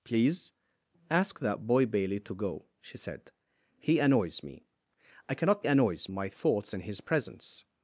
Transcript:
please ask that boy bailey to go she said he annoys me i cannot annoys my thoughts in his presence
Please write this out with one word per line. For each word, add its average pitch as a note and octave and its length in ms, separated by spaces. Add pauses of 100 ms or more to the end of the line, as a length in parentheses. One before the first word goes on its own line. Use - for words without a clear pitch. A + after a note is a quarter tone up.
please A#2+ 480 (580)
ask F3+ 300
that G#2+ 280
boy B2+ 180
bailey G2+ 360
to - 140
go F#2 300 (160)
she - 160
said - 340 (480)
he D#3+ 200
annoys B2+ 440
me C#2+ 220 (640)
i - 60
cannot G3+ 320
annoys B2 440
my G2 200
thoughts G#2+ 460
in F#2+ 80
his G2 200
presence - 640 (200)